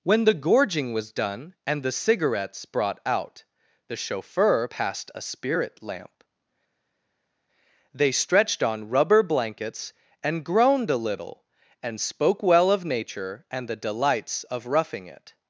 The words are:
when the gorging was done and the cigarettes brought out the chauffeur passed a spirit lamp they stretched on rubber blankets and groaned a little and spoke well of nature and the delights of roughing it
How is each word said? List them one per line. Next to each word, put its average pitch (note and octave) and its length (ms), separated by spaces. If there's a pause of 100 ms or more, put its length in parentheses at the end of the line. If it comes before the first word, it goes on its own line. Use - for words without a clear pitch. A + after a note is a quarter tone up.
when A3 220
the G#3+ 80
gorging E3 600
was A2 180
done A2 420 (140)
and D3 160
the C3 80
cigarettes C3 720
brought G#2 420
out A2+ 380 (460)
the A#2 80
chauffeur B2 680
passed - 520
a G2+ 80
spirit - 580
lamp F#2+ 420 (1700)
they C3+ 180
stretched G3 520
on A2 260
rubber D#3+ 320
blankets A#2 720 (300)
and D#3 200
groaned A#3 460
a C#3 80
little G#2 460 (400)
and A2+ 180
spoke F#3+ 400
well F3+ 300
of G3 120
nature A2+ 680
and B2+ 180
the A2+ 80
delights A#2 680
of A#2+ 200
roughing B2 400
it - 300 (160)